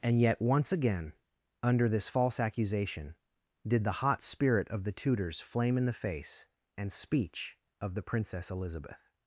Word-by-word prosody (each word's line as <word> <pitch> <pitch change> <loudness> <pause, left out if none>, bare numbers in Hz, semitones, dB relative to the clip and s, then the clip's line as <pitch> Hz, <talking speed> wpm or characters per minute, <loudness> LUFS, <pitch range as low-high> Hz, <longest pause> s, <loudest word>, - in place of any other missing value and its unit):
And 120 0 +4
yet, 115 -3 +5
once 135 +7 +4
again, 105 - 0 0.5
under 120 -1 +4
this 110 -2 +2
false 125 -2 +2
accusation, 100 -9 -2 0.5
did 115 -1 +3
the 105 - +1
hot 140 +8 +1
spirit 120 -9 +2
of 105 -4 -4
the 105 - -3
Tudors 100 - -1
flame 120 +1 0
in 125 0 +2
the 125 - +1
face 110 - -6 0.3
and 100 0 -4
speech - - -2 0.2
of 100 -3 -4
the - - -4
Princess 95 -6 -2
Elizabeth. 90 -5 -8
110 Hz, 160 wpm, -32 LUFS, 95-120 Hz, 0.5 s, yet